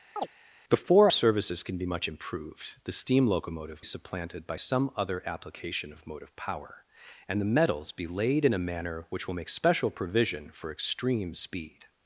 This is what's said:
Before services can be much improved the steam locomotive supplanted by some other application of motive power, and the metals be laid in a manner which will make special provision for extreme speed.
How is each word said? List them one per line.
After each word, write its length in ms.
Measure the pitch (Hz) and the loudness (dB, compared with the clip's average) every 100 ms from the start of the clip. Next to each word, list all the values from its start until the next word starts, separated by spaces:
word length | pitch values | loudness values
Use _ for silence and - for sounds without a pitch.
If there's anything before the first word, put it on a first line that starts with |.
| _ 415 - _ - _ _ | _ -8 -8 _ -20 _ _
Before 400 | - - 185 208 | 2 8 8 8
services 560 | - 117 104 - 90 | 8 4 4 0 -2
can 140 | - 90 | -2 -2
be 80 | 90 | -2
much 240 | 87 - | -2 -4
improved 720 | 78 - 85 76 - - - | -8 -8 -8 -8 -12 -16 -10
the 80 | - | -4
steam 340 | - - 131 123 | -2 4 4 6
locomotive 600 | 87 - 82 78 78 | 2 -2 -8 -8 -6
supplanted 640 | - - - 92 85 - 80 | -4 -4 -6 -6 -6 -10 -8
by 80 | |
some 380 | 82 - 131 135 | -4 0 0 0
other 320 | - 98 90 90 | -2 -2 -4 -6
application 640 | 82 82 - 87 - 76 | -8 -10 -10 -8 -8 -8
of 140 | 76 | -14
motive 300 | - 76 71 | -12 -12 -14
power, 500 | - - 82 73 - _ - - - - | -10 -8 -8 -10 -20 _ -20 -20 -20 -4
and 140 | 98 | 0
the 100 | 101 | 2
metals 400 | 127 165 76 76 | 4 4 0 -6
be 140 | - | -8
laid 400 | 82 90 117 147 | -6 -2 0 4
in 80 | 147 | 2
a 60 | 98 | 2
manner 480 | 90 87 85 82 - | -2 -4 -4 -8 -6
which 180 | 92 - | -6 -4
will 60 | |
make 160 | 87 80 | -6 -4
special 400 | - 165 170 110 | 0 2 2 -2
provision 640 | - 87 107 117 76 76 | -2 0 2 2 -2 -10
for 200 | - 80 | -12 -10
extreme 640 | 78 - - 127 120 90 | -4 -4 -2 0 0 0
speed. 540 | - - 92 78 _ - _ | -2 -2 -4 -8 _ -20 _